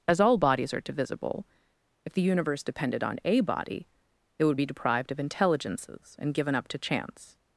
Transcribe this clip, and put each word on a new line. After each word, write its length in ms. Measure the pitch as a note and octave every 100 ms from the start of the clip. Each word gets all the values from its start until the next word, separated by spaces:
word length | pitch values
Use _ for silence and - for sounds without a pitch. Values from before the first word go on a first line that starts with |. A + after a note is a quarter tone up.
| -
As 120 | F3
all 180 | G#3 A#3+
bodies 360 | C#3+ C3 C3
are 80 | -
divisible, 640 | - C3+ C3 - - - - _ _ _ _ _ -
if 80 |
the 80 | -
universe 420 | F#3 F#3 D3+ C#3+
depended 400 | - - C3 A#2
on 160 | A2 A2
a 160 | E3 A#3+
body, 480 | G3 - - - - _ _ _ _ -
it 60 |
would 140 | D#3 C#3
be 100 | C#3
deprived 440 | - B2+ A#2 C3
of 80 | C#3
intelligences 960 | C#3+ - F#3+ D3+ - F2 - - - -
and 160 | D3
given 200 | C#3+ D3
up 140 | C3+ -
to 100 | -
chance. 600 | - C#3+ - - - _ _